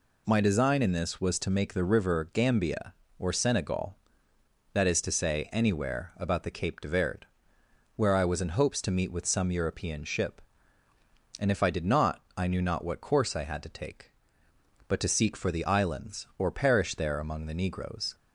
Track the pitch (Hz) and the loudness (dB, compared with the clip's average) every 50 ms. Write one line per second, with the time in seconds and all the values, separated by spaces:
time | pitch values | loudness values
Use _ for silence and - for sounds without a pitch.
0 | _ _ _ _ _ - 110 107 104 104 98 110 127 139 143 139 123 95 87 85 | _ _ _ _ _ 2 2 4 4 4 4 4 4 4 4 2 2 2 2 0
1 | 85 - - - 95 92 87 - - 98 95 98 98 95 - 95 90 87 110 113 | 0 -2 -4 0 0 0 0 0 0 0 2 0 0 0 0 -2 2 4 4 4
2 | 92 92 85 80 78 78 _ 110 120 127 123 107 87 78 67 - - - - _ | 4 2 0 0 -2 -2 _ 0 2 2 2 2 2 0 -2 -4 -8 -14 -18 _
3 | _ _ _ - 90 90 87 - - 120 123 98 73 - - 50 - 92 - _ | _ _ _ -4 -4 -2 -2 0 0 2 2 0 0 -2 -4 -4 -4 -8 -10 _
4 | _ _ _ _ _ _ _ _ _ _ _ _ _ _ _ 104 98 90 85 - | _ _ _ _ _ _ _ _ _ _ _ _ _ _ _ 2 2 4 2 0
5 | - 85 - - - 82 76 76 - - - 110 117 110 90 73 69 65 62 60 | -2 -2 -4 -2 0 0 0 -2 -4 -4 -2 2 2 2 2 0 -4 -4 -4 -6
6 | - - - - 92 82 90 85 - 101 - - - 82 - - - 73 80 92 | -8 -10 -10 -8 -2 -2 -2 -2 -2 -6 -6 -4 -4 -4 -4 -6 -6 -2 0 0
7 | 85 64 - - - _ _ _ _ _ _ _ _ _ _ _ _ _ _ - | 0 0 -2 -8 -16 _ _ _ _ _ _ _ _ _ _ _ _ _ _ 0
8 | 110 101 98 95 92 87 90 85 92 85 82 110 143 139 - - - 104 92 92 | 2 4 4 4 4 2 2 0 -2 -2 2 2 2 2 2 -2 -2 0 0 0
9 | 92 - 85 87 - - - 98 92 90 90 87 85 80 - - - 85 78 73 | 0 -2 -4 -6 -4 -2 -2 0 0 0 0 0 0 -2 -4 -6 -8 -8 -8 -8
10 | 71 - - - 101 - _ - - _ _ _ _ _ _ _ _ _ _ _ | -8 -6 -4 -2 -2 -4 _ -14 -20 _ _ _ _ _ _ _ _ _ _ _
11 | _ _ _ _ _ _ - - 104 101 101 - 104 90 82 90 82 92 123 151 | _ _ _ _ _ _ -8 -2 0 0 2 2 2 2 2 0 0 2 4 4
12 | 131 90 - - _ _ _ - 90 90 90 90 90 90 87 - - 85 82 - | 4 2 0 -4 _ _ _ -4 -2 0 0 0 0 0 -2 -2 -4 -6 -6 -8
13 | - - 156 143 120 - - 80 76 76 78 76 - 82 - - - - - _ | -4 0 0 0 0 0 -4 -6 -6 -6 -8 -8 -10 -12 -12 -12 -12 -12 -12 _
14 | - _ _ _ _ _ _ _ _ _ _ _ _ _ _ _ - _ 98 - | -20 _ _ _ _ _ _ _ _ _ _ _ _ _ _ _ -4 _ -2 0
15 | - 90 - - 113 104 - - - 92 80 82 78 80 98 101 101 87 76 65 | 0 -2 2 2 2 2 0 -2 -4 -2 -2 0 0 2 2 2 2 0 -2 -6
16 | 69 85 - - - _ _ - 95 87 - - - 139 123 107 92 - - - | -8 -12 -14 -14 -16 _ _ -2 -2 -2 0 0 2 4 4 4 2 0 -2 -2
17 | 82 76 73 76 78 78 78 78 78 78 78 85 95 92 - - - - - - | -2 -2 -2 -2 -4 -6 -6 -6 -6 -6 -4 -2 -2 -2 -2 -6 -10 -10 -8 -8
18 | - - - _ _ _ | -8 -8 -8 _ _ _